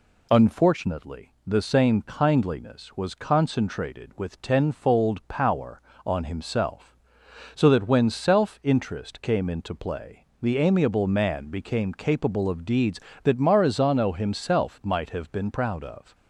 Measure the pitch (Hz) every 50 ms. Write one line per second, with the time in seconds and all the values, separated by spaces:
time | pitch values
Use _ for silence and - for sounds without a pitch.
0 | _ _ _ _ _ _ 120 117 113 101 - - 160 180 170 - - 95 80 73
1 | - 71 65 60 - _ _ _ _ 92 101 107 - - - 135 127 123 113 104
2 | - - - - 147 151 151 135 101 90 80 65 76 - - - - - _ -
3 | 95 90 - _ - - 147 156 160 147 - - 107 95 - - 87 69 65 62
4 | 58 - _ - 98 90 - _ - - 127 135 147 151 139 _ - 135 120 113
5 | 113 110 107 - _ _ - - 135 120 87 71 64 60 58 - _ _ - -
6 | - - 92 90 78 71 85 82 - - - 120 98 65 - - - _ _ _
7 | _ _ _ _ _ - - - - - - - - 147 135 120 101 101 135 123
8 | 120 113 - - - - 185 208 214 - - _ - 139 135 127 - - - 71
9 | - - - - - - 113 101 92 90 85 82 - - 90 - - 92 78 65
10 | - - - _ _ _ _ _ 117 120 123 131 147 185 190 185 156 120 98 107
11 | 101 95 98 104 104 95 78 71 71 76 82 98 - - 123 117 104 95 90 -
12 | - 151 151 147 - 127 95 107 98 98 90 85 85 98 117 127 127 110 87 -
13 | - - - - _ 143 131 120 139 160 196 214 190 143 113 - 135 139 143 127
14 | 113 101 80 85 107 104 101 - - - 180 160 80 64 - _ - 98 92 85
15 | 80 - - 90 82 - - 101 98 104 - - 123 117 95 80 71 64 57 -
16 | _ _ _ _ _